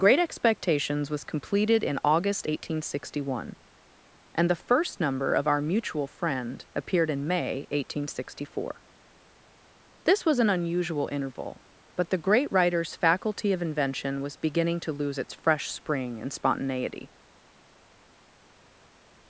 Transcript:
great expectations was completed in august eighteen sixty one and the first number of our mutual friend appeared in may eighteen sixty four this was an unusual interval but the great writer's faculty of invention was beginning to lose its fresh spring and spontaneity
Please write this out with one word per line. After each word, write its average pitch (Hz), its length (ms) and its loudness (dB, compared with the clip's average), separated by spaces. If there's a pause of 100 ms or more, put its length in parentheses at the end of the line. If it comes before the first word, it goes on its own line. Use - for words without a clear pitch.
great 208 160 8
expectations 151 920 0
was 151 120 -4
completed 208 600 0
in 143 200 -2
august 185 440 2
eighteen 156 340 -4
sixty - 420 -6
one 123 340 -6 (760)
and 170 160 2
the 175 140 0
first - 380 0
number 135 320 0
of 147 160 2
our 147 120 2
mutual 151 460 -2
friend 135 580 -4 (100)
appeared 160 340 0
in 139 180 -2
may 139 440 -2
eighteen 143 360 -2
sixty - 380 -8
four - 380 -6 (1200)
this 403 180 4
was 285 160 4
an 220 120 4
unusual 170 600 0
interval 135 520 -6 (320)
but 180 160 -2
the 180 160 0
great 220 260 2
writer's 175 420 2
faculty 190 580 2
of 175 100 0
invention 139 580 -2
was 143 160 -6
beginning 165 440 0
to 156 120 -4
lose 143 240 -2
its - 160 -6
fresh - 380 0
spring 127 500 -4
and 117 100 -6
spontaneity - 800 -2 (2250)